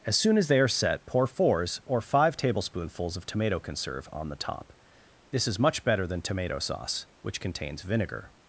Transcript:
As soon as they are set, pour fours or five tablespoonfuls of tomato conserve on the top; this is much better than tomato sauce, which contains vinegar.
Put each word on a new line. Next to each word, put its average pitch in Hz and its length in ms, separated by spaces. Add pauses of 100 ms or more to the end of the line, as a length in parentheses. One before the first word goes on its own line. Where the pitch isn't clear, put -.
As 110 140
soon 220 180
as 202 120
they 143 120
are 135 80
set, 87 400
pour 127 220
fours 98 580
or 123 140
five 143 380
tablespoonfuls 90 800
of 87 80
tomato 107 340
conserve 69 540
on 78 160
the 71 80
top; - 340 (600)
this 127 140
is 101 140
much - 240
better 98 240
than 87 140
tomato 90 360
sauce, - 480 (160)
which - 200
contains 76 400
vinegar. 90 500 (160)